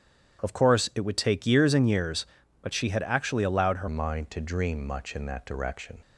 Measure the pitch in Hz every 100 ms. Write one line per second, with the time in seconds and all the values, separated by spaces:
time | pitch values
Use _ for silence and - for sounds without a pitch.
0 | _ _ _ _ 104 - 127 117 - -
1 | 104 98 117 101 117 127 151 143 120 101
2 | 82 80 - _ _ _ - - 107 104
3 | 95 127 - 123 98 95 92 92 95 78
4 | 78 78 78 85 80 90 90 78 69 69
5 | - 73 71 67 - 69 65 - - -
6 | _